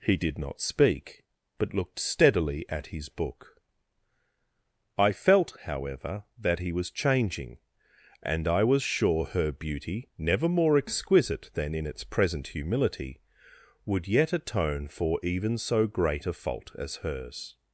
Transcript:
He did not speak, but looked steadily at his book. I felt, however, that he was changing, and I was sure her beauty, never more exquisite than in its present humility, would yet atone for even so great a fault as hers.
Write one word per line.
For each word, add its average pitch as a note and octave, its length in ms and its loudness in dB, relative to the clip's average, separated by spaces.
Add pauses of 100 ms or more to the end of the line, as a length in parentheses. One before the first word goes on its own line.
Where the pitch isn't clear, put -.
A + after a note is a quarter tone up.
He G2 160 2
did D#2+ 200 -2
not C#2+ 220 -8
speak, - 640 0 (340)
but - 160 -2
looked - 260 -4
steadily E2+ 680 2
at D2+ 180 -6
his D2+ 200 -8
book. - 540 -8 (1400)
I G2+ 140 6
felt, F#3 520 2
however, D2 600 -6 (140)
that F2 220 0
he F2+ 120 -4
was F2 200 -2
changing, G2+ 680 -2 (640)
and D#2+ 240 0
I F2 160 4
was C3+ 200 4
sure E2 420 2
her D#2 260 0
beauty, D#2 680 -6
never G2 320 0
more E3 280 4
exquisite - 760 2
than D2+ 220 -2
in D#2+ 100 -2
its - 180 -8
present E2+ 460 0
humility, D#2 720 -4 (640)
would F#2+ 220 -2
yet B2+ 260 2
atone D#2 540 -2
for D#2+ 340 -2
even F#2 360 -2
so A2+ 280 0
great D#2+ 400 0
a F2+ 60 -2
fault - 460 -6
as C#2+ 180 -6
hers. B1+ 600 -8 (180)